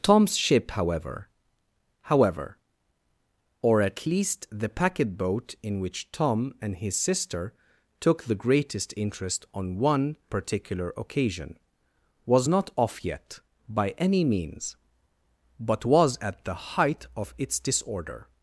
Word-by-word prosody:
Tom's 205 0 +7
ship, - - +4
however 85 -2 -3 0.8
however; - - +3 1.0
or, 110 -2 +6
at 100 +8 -2
least, 190 +4 0
the 110 +1 -3
packet 140 - 0
boat 95 +5 -3
in 100 -2 -4
which 90 -1 -6
Tom 120 +4 0
and 100 -3 -5
his 95 0 -2
sister 185 - -1 0.5
took 165 -1 +3
the 110 -4 -2
greatest 130 -6 +1
interest 100 -3 -3
on 95 -1 -6
one 145 +4 +2
particular 100 -3 -4
occasion; 100 - -3 0.7
was 125 +4 +5
not 190 +4 +2
off 120 -3 0
yet, - - -8 0.3
by 105 -2 0
any 185 +1 +3
means; 100 - -2 0.8
but 110 -1 -1
was 145 +1 +6
at 100 -4 -7
the - - -7
height - - +2
of - - -7
its - - -1
disorder. - - -3
110 Hz, 125 wpm, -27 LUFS, 100-150 Hz, 1.0 s, Tom's